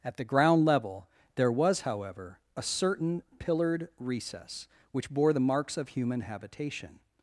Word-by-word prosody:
At 125 - -8
the 130 - -6
ground 155 +6 +6
level 100 -11 +1 0.3
there 125 -2 +3
was, 175 +9 +3
however, 95 -3 -7 0.2
a - - -7
certain 175 -3 0
pillared 165 -1 -1
recess, 125 -2 -7 0.2
which 130 +1 -5
bore 150 +2 +4
the 135 - 0
marks 135 +4 +1
of 145 -5 -5
human 125 -2 -3
habitation. 110 +8 -9
135 Hz, 150 wpm, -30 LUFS, 120-160 Hz, 0.3 s, ground